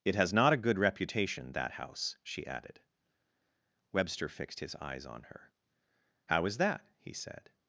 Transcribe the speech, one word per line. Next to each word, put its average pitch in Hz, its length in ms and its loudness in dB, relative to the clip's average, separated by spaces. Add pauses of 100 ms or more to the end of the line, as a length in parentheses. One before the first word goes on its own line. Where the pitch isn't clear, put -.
"It 98 120 2
has 95 180 4
not 127 200 8
a 147 40 4
good 110 220 2
reputation, 95 720 0
that 64 200 -4
house," - 520 -8
she - 220 -10
added. - 340 -10 (1120)
Webster 90 360 0
fixed - 320 -10
his - 160 -10
eyes 67 300 -8
on 58 180 -12
her. - 280 -20 (760)
"How 82 200 2
is 101 120 0
that?" 190 280 0 (120)
he - 140 -16
said. - 380 -14 (180)